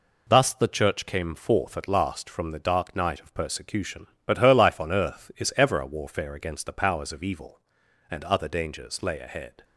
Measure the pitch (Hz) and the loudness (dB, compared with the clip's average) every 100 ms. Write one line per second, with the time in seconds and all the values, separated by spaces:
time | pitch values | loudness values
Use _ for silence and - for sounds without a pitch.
0 | _ _ _ 123 135 - 117 - 104 - | _ _ _ 6 6 0 -2 4 2 2
1 | - 95 85 80 - 76 - 82 - 98 | -6 -4 -4 -8 2 2 2 -10 0 2
2 | 71 - - - 82 78 - 90 85 98 | 2 -4 -10 -8 -6 -4 0 0 -2 -2
3 | 87 73 - - 78 - - 107 92 - | -2 -4 -12 -8 -6 -6 -6 -6 -6 -10
4 | 98 _ - 107 123 131 95 - 80 98 | -20 _ -4 4 6 8 6 4 -2 0
5 | 82 - - - - - 139 82 67 76 | 0 -4 -20 -6 -4 2 2 2 -2 -8
6 | 71 - 73 73 82 78 - - 95 82 | -8 -8 -8 -8 -8 -8 -10 -2 0 0
7 | 69 76 95 90 67 _ _ _ _ _ | -6 -8 -8 -8 -12 _ _ _ _ _
8 | _ 78 87 98 78 85 78 73 60 - | _ -12 -2 -2 0 -4 -4 -8 -12 -8
9 | 95 73 62 85 62 _ _ | -6 -6 -10 -12 -14 _ _